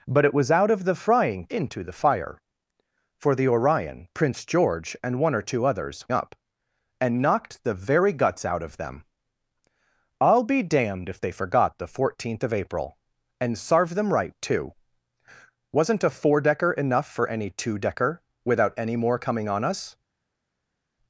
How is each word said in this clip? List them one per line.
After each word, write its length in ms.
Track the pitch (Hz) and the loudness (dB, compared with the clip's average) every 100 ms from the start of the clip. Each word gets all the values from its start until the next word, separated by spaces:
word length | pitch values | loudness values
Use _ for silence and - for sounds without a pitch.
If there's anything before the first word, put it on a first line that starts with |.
| - | 2
But 180 | 131 | 2
it 80 | 143 | 4
was 180 | 135 127 | 2 2
out 200 | 165 208 | 4 4
of 140 | 214 | 2
the 100 | 180 | 0
frying 500 | 175 - 247 160 95 85 | -2 2 2 2 -2 -6
into 340 | 247 131 - | -6 -4 -6
the 100 | 87 | -10
fire: 480 | - 147 113 76 - _ _ _ _ _ _ _ _ | 0 2 2 -4 -12 _ _ _ _ _ _ _ _
for 160 | 147 | 0
the 120 | 131 135 | 2 2
Orion, 580 | 117 135 156 80 64 - | 4 2 0 -2 -12 -16
Prince 300 | - 151 113 | -2 -2 -2
George, 520 | - 165 143 82 82 - | -2 2 2 0 -8 -8
and 160 | 123 123 | -6 -2
one 160 | 160 | 0
or 80 | 117 | -2
two 220 | - 123 | -2 -2
others, 420 | 127 98 71 67 - | 0 -2 -6 -10 -4
up, 220 | 123 - - _ _ _ _ _ _ | -4 -4 -16 _ _ _ _ _ _
and 220 | 127 120 | -2 2
knocked 420 | 143 220 - - | 0 0 -4 -8
the 120 | 123 95 | -6 -4
very 360 | 98 151 202 | 0 2 2
guts 320 | 143 113 - | 2 0 0
out 200 | 92 87 | -4 -4
of 140 | 80 - | -6 -10
them. 280 | 73 69 _ _ _ _ _ _ _ _ _ _ _ _ | -10 -10 _ _ _ _ _ _ _ _ _ _ _ _
I'll 220 | 143 233 | 4 4
be 220 | 226 269 | 4 0
damned 440 | 180 151 110 95 90 | 2 2 2 -2 -8
if 120 | 90 | -6
they 100 | 95 | -6
forgot 480 | - 95 123 92 - | -4 0 2 2 -2
the 80 | 90 | -12
fourteenth 560 | - 131 - 120 110 | -2 -2 -2 -8 -4
of 100 | 127 | -2
April, 460 | 107 87 85 69 _ _ _ _ _ | -2 -2 -6 -6 _ _ _ _ _
and 160 | 123 113 | -4 -4
sarve 380 | - 165 175 | 2 2 2
them 180 | 175 214 | -2 0
right, 220 | 135 92 _ | 0 -2 _
too. 320 | - 104 67 _ _ _ _ _ _ - - _ _ | -2 -2 -2 _ _ _ _ _ _ -20 -20 _ _
Wasn't 320 | 135 165 220 | 0 2 2
a 60 | 165 | 0
four 320 | - 151 147 | 0 2 4
decker 300 | 147 151 175 | 2 2 0
enough 360 | - 139 127 147 | 0 0 0 -2
for 220 | - 120 | -4 -2
any 220 | 113 101 | -2 -6
two 260 | - 117 104 | -6 -4 -2
decker, 460 | 101 - 127 170 _ _ | -4 0 -2 -2 _ _
without 300 | - 113 104 - | 0 2 2 0
any 200 | 113 117 | -4 -2
more 240 | 117 123 | 0 0
coming 280 | - 113 104 | -2 -4 -2
on 160 | 101 | -2
us? 320 | 131 196 - - _ _ _ _ _ _ _ _ _ _ | -2 -4 -10 -20 _ _ _ _ _ _ _ _ _ _